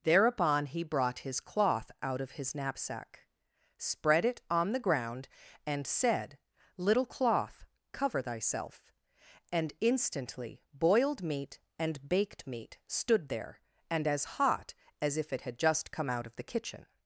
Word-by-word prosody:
Thereupon 170 -5 +5
he 170 +5 -4
brought 130 -6 0
his 130 -2 -3
cloth 195 - +1
out 130 0 -2
of 135 - -6
his 140 -3 -4
knapsack, 135 -2 -5 0.5
spread 155 +5 +3
it 240 +1 0
on 170 +3 +3
the 260 - +1
ground, 130 - 0 0.4
and 145 -1 -2
said, 230 - +1 0.4
"Little 215 +8 +3
cloth, 245 -1 +1 0.3
cover 275 - 0
thyself," 120 -4 -4 0.6
and 160 -3 0
instantly 145 - 0
boiled 220 - +4
meat 145 -5 -4 0.2
and 160 -4 -3
baked 195 -3 0
meat 120 -4 -9
stood 220 - +2
there, - - -6 0.3
and 160 -2 0
as 145 -1 +2
hot 280 -1 +1 0.3
as 150 0 +1
if 155 -1 -2
it 130 - -2
had 120 -3 -8
just 160 +1 +3
come 155 -4 -3
out 120 -1 -2
of 115 0 -15
the - - -8
kitchen. 230 -1 -6
155 Hz, 150 wpm, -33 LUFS, 135-200 Hz, 0.6 s, Thereupon